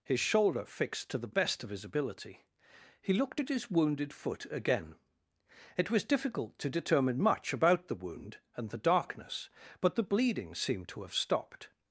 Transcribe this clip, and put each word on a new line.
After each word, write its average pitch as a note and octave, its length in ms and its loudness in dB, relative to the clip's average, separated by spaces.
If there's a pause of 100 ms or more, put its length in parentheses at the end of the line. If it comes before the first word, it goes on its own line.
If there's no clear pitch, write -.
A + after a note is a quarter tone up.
His C3 160 0
shoulder F3+ 460 2
fixed - 460 -6
to C3+ 60 -2
the A2+ 100 -4
best - 360 -2
of G2+ 60 -10
his G2 160 -8
ability, G#2+ 600 -6 (560)
he - 120 0
looked C4+ 280 0
at C4 80 -4
his C4+ 240 -4
wounded D3+ 400 2
foot - 400 -6
again. G#2 440 0 (840)
It E3+ 120 0
was G#3+ 140 2
difficult A#3 560 -2
to C#3+ 100 -2
determine C3 520 2
much - 320 2
about E3+ 360 4
the B2 60 -2
wound F2+ 440 -8 (180)
and A2+ 140 -6
the A2+ 80 -8
darkness, - 680 -2 (320)
but F3 160 2
the A3+ 60 2
bleeding G3+ 540 0
seemed F#2+ 340 -2
to G#2 140 -10
have F2+ 100 -12
stopped. - 560 -2 (220)